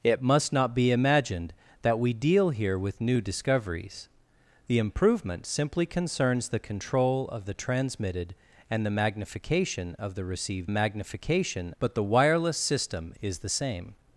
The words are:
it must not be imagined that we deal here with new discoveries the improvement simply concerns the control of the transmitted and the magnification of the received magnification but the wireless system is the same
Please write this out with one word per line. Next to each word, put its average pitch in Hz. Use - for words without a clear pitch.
it 117
must 139
not 131
be 123
imagined 123
that 117
we 123
deal 170
here 104
with 98
new 120
discoveries 98
the 120
improvement 110
simply 151
concerns 135
the 110
control 127
of 104
the 98
transmitted 101
and 110
the 104
magnification 104
of 101
the 98
received 92
magnification 104
but -
the 107
wireless 151
system 85
is 95
the 101
same 101